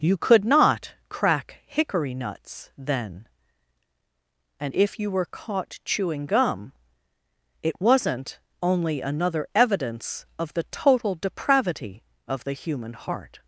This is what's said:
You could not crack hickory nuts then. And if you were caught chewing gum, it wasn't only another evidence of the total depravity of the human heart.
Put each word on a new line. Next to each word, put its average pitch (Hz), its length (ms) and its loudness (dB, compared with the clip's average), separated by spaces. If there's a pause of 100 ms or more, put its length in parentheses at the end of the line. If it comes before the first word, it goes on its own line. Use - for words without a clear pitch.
You 180 140 4
could 220 260 6
not 220 520 2 (140)
crack - 540 -2
hickory 156 520 -2
nuts - 600 -8
then. 117 520 -4 (1300)
And 139 140 -4
if 202 240 2
you 208 140 -4
were 190 140 0
caught - 580 -6
chewing 160 420 -2
gum, 143 460 0 (920)
it 160 180 -2
wasn't 185 580 2 (240)
only 175 380 0
another 156 520 -2
evidence 165 720 0 (140)
of 165 140 -4
the 165 100 -2
total 240 520 2
depravity 185 920 -2 (240)
of 131 160 -4
the 139 80 -2
human 123 400 -6
heart. - 440 -8 (100)